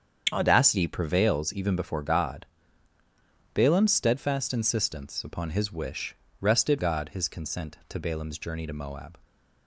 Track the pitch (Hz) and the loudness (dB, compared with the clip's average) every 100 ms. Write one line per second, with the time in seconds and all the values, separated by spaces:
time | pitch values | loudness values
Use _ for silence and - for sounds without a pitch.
0 | _ _ - 101 87 95 139 101 85 - | _ _ -4 0 4 6 6 2 -2 -2
1 | 80 90 110 76 78 98 95 90 - 78 | 0 4 4 2 -2 -2 0 0 -2 -4
2 | 76 85 73 73 - _ _ _ _ _ | 0 0 0 -6 -16 _ _ _ _ _
3 | _ _ _ _ _ - 127 175 208 - | _ _ _ _ _ 2 4 6 4 4
4 | 117 127 - 139 - 120 107 113 - 73 | 2 2 0 -2 -2 0 0 0 -2 -6
5 | 69 - - - 82 87 101 85 69 - | -8 -10 -8 -4 -2 0 -2 -2 -4 -6
6 | - - _ _ 98 113 - 147 87 78 | -10 -12 _ _ 2 2 2 2 2 0
7 | 76 95 - - 78 90 80 - _ 92 | -4 -6 -6 -6 -6 -6 -8 -10 _ -6
8 | 82 80 78 76 82 80 78 73 71 69 | -2 -2 -4 -6 -6 -6 -6 -6 -6 -8
9 | 73 - _ _ _ _ | -12 -18 _ _ _ _